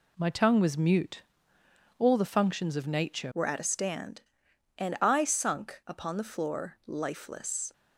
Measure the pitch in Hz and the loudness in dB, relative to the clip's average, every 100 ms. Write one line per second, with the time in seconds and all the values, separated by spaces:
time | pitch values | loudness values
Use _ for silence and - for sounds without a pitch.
0 | _ - 170 - 220 233 175 143 160 185 | _ -2 -2 4 6 6 4 4 4 4
1 | - - _ _ _ _ _ _ _ _ | 2 -10 _ _ _ _ _ _ _ _
2 | 240 254 196 208 202 - 175 147 139 151 | 4 4 4 2 2 0 -2 -2 -2 -2
3 | 165 - 127 165 165 143 - - 190 165 | -2 -4 -6 -2 -2 -2 -4 -4 -4 -4
4 | - - _ _ _ _ _ - 185 - | -10 -14 _ _ _ _ _ -8 -6 2
5 | 202 277 302 - 233 156 - - - 180 | 4 4 2 0 0 -4 -8 -16 -16 -10
6 | 165 180 220 - 156 151 170 - - 151 | -6 -6 -6 -4 -2 -4 -8 -14 -10 -6
7 | 156 151 - - - - - _ _ | -6 -8 -12 -12 -8 -6 -8 _ _